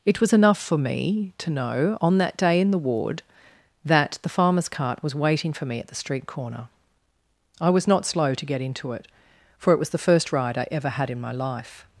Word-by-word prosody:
It 205 - +3
was 225 -2 +3
enough 210 -2 +7
for 165 - -1
me 185 - -2
to - - -7
know, 145 - -1
on 170 +3 +4
that 180 -2 0
day 175 -1 +4
in 195 +2 +3
the 190 - +2
ward, 125 -9 -3 0.6
that 150 -1 +3
the 175 - -4
farmer's 180 -1 +2
cart 125 -3 -5
was 150 -2 -3
waiting 155 +2 0
for 150 - -8
me 120 -3 -5
at - - -12
the - - -18
street 135 -2 -5
corner. 120 -3 -10 0.9
I 170 - +2
was 185 +1 +3
not 195 -2 +4
slow 150 -6 +1
to 130 - -6
get 140 -3 -4
into 130 -1 -7
it; 115 - -12 0.5
for - - +4
it - - +2
was - - -3
the - - -2
first 170 -3 +3
ride 125 -5 -1
I 125 - -2
ever 150 -3 -2
had 135 0 -3
in 125 -1 -7
my - - -7
life. 130 -2 -7
150 Hz, 225 wpm, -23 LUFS, 130-180 Hz, 0.9 s, enough